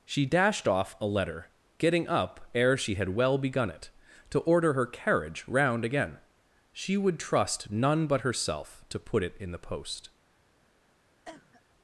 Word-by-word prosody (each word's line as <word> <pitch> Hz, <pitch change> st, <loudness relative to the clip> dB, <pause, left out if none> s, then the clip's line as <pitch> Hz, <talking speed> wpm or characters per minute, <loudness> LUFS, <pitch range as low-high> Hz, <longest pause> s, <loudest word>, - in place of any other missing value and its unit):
She 140 Hz, 0 st, 0 dB
dashed 190 Hz, +9 st, +3 dB
off 95 Hz, 0 st, +1 dB
a 105 Hz, -, -2 dB
letter, 95 Hz, -4 st, -3 dB, 0.3 s
getting 165 Hz, +1 st, +2 dB
up 170 Hz, -, -2 dB
ere 125 Hz, +2 st, +4 dB
she 110 Hz, -5 st, -2 dB
had 95 Hz, -2 st, -2 dB
well 130 Hz, +7 st, +3 dB
begun 135 Hz, -3 st, -1 dB
it, -, -, -15 dB, 0.4 s
to -, -, +1 dB
order 165 Hz, -2 st, +4 dB
her 130 Hz, -2 st, +1 dB
carriage 80 Hz, -9 st, -2 dB
round 120 Hz, -2 st, +2 dB
again. 140 Hz, +4 st, -2 dB, 0.5 s
She 195 Hz, +1 st, -2 dB
would 190 Hz, -5 st, +1 dB
trust -, -, 0 dB
none 145 Hz, +9 st, +2 dB
but 140 Hz, -2 st, +2 dB
herself 125 Hz, -4 st, -3 dB
to -, -, -6 dB
put -, -, -1 dB
it -, -, -6 dB
in 90 Hz, -, -10 dB
the 85 Hz, -, -10 dB
post. -, -, -9 dB
135 Hz, 155 wpm, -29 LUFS, 110-160 Hz, 0.5 s, ere